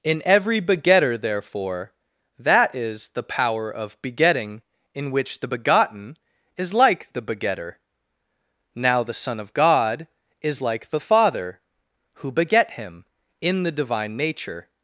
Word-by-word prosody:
In 160 0 -1
every 205 +4 +4
begetter, 180 - +4
therefore, 95 -4 -6 0.5
that - - +5
is 110 -3 -4
the 125 - -7
power 110 -2 -2
of 105 -1 -10
begetting 120 -5 +1 0.3
in 140 0 -6
which 135 0 -2
the - - -7
begotten 115 0 +1 0.4
is 185 +2 -3
like 245 -6 +4
the 125 - -7
begetter. 100 -6 -6 0.9
Now 125 0 +2
the 120 0 -8
Son 120 -4 -1
of 105 -1 -12
God 160 -1 +2 0.3
is 150 -3 -2
like 110 -1 -4
the 155 -1 -3
Father, 195 - +2 0.6
who 135 - -9
beget 170 - +3
Him, 90 -6 -13 0.4
in 180 +2 0
the 170 - -1
divine 120 -7 -4
nature. 150 - -5
125 Hz, 140 wpm, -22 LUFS, 110-165 Hz, 0.9 s, that